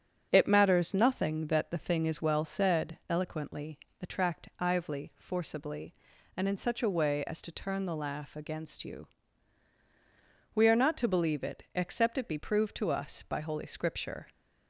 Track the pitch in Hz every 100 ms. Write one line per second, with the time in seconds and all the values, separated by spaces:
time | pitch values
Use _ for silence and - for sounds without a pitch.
0 | _ _ _ 190 - 202 202 180 170 190
1 | 240 - 160 156 156 156 - 165 - 165
2 | 160 156 156 151 160 - 196 165 156 175
3 | - 175 180 156 147 151 151 151 - _
4 | - - 180 160 - - 180 180 165 143
5 | 156 _ - 180 165 147 151 147 160 _
6 | _ - _ - 196 196 240 233 226 170
7 | 151 147 - - - - - 196 185 156
8 | 147 143 143 151 147 156 156 - - -
9 | - _ _ _ _ _ _ _ _ _
10 | _ _ _ _ _ - 220 226 269 320
11 | 233 175 165 147 147 - - - 175 -
12 | 233 - 240 151 - 214 214 - 185 139
13 | 147 - - 151 156 151 - - 165 -
14 | - - - _ _ _